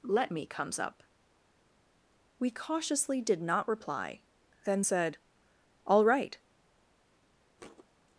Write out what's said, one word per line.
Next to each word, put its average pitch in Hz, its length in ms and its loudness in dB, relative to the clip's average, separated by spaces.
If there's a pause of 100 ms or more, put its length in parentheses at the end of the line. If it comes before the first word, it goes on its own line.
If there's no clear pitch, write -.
Let 233 300 0
me 156 160 -4
comes - 320 -6
up." - 240 -8 (1400)
We 247 120 0
cautiously 294 680 -2
did 196 200 2
not 170 260 0
reply. 135 560 -6 (420)
Then 196 200 0
said: 170 340 0 (720)
"All 208 180 6
right. 220 340 2 (1800)